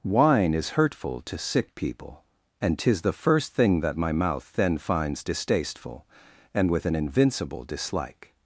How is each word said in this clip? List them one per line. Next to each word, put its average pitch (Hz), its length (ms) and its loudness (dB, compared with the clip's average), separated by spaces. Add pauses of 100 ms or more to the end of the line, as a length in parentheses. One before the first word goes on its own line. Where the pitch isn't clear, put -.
Wine 107 500 4
is 80 180 -2
hurtful 80 500 -2
to - 160 -10
sick - 380 -4
people, - 480 -8 (360)
and 85 200 0
'tis 107 220 2
the 95 120 0
first - 400 0
thing 95 280 4
that 78 160 -2
my 82 140 0
mouth 80 420 -2
then 90 240 0
finds 78 460 -2
distasteful, 78 840 -4 (460)
and 95 180 2
with 82 140 0
an 80 100 2
invincible 76 680 0
dislike. - 720 -8 (120)